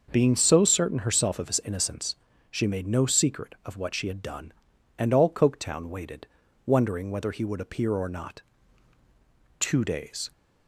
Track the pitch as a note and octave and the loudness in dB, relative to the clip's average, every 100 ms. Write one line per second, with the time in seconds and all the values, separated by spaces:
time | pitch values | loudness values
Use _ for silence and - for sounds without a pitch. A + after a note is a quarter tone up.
0 | _ A#2 B2 A#2+ - E3 G3 - E3+ B2+ | _ 2 4 4 6 6 6 4 2 -2
1 | G#2+ - G#2+ F2+ F2 - - F#2+ - E2 | 0 2 0 -2 -4 -6 -4 -4 -4 -4
2 | - - _ _ _ - A2 F#2+ F#2 B2 | -10 -12 _ _ _ -2 -2 -2 -2 0
3 | C3 - D3 - - - - G2 F#2 - | 2 2 2 -2 -14 -14 -14 -8 -6 -4
4 | G2+ F#2+ F#2+ C#2+ - _ _ _ _ - | -6 -8 -10 -12 -14 _ _ _ _ -4
5 | A#2 B2+ E3 - D3 - - D#2 E2+ F#2+ | 2 4 4 4 2 2 -10 -10 -10 -10
6 | F2 D2 - _ _ _ - C3 A2 F2+ | -12 -14 -18 _ _ _ 2 2 2 -2
7 | G2 G2+ G#2 G2 G#2+ G2+ - - A2+ G2+ | -6 -6 -6 -4 -6 -6 -8 -4 -2 0
8 | F#2 F2 E2 - _ _ _ _ _ _ | -4 -8 -12 -16 _ _ _ _ _ _
9 | _ _ _ _ _ _ - C#3+ G2 D#2 | _ _ _ _ _ _ 0 2 2 -4
10 | - - - _ _ _ | -8 -12 -12 _ _ _